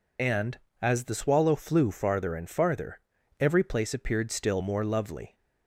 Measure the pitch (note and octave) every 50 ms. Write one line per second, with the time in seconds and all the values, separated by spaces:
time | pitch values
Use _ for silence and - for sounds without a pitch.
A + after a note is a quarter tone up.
0 | _ _ _ - B2+ B2+ A2+ G#2 G#2 A#2+ B2 - _ _ _ _ - A#2+ B2 A#2+
1 | B2 - A2 - - C#3 C#3 D3+ D#3+ D#3+ D3+ - - - D#3 E3 C#3+ G#2 - -
2 | - G2+ G2 G2 F#2 F2 E2 E2 E2+ - - - E3 F3+ D3 F#2+ D#2+ - - _
3 | _ _ _ _ _ _ _ _ C#3 D3 D#3+ F3+ F#3 - - A#2+ A2 - - B2
4 | _ - A2+ A2 A2+ A2+ - - - G#2+ G2 F#2+ F#2 G2 G2+ G#2 G#2+ G#2+ A2 A2
5 | G#2+ G2 D#2+ C2 A1 - _ _ _ _ _ _ _